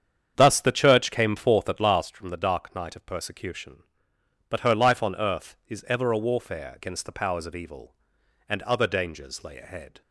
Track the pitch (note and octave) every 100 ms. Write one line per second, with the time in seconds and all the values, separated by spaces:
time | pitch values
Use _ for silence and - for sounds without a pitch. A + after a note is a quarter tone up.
0 | _ _ _ - C#3 - C3+ - C#3+ B2
1 | - - A2 G#2 - G#2+ - F2+ G#2+ F2+
2 | - - F#2 E2+ F#2+ F2 - F#2 E2+ -
3 | - F2+ - - F#2 E2+ - C#2 _ _
4 | _ _ _ _ _ A2+ B2 A2 B2 A#2+
5 | G#2+ F#2 G#2 E2+ - _ _ A2 - B2
6 | B2+ A2 A2+ B2 - E2 C2 - - F2
7 | - - G2+ F2 E2 E2+ E2 C#2+ A#1 _
8 | _ _ _ _ _ G2+ G#2+ A#2+ A2+ F#2+
9 | F2 D2+ C2+ - D#2+ C2+ - F2 C#2+ -
10 | _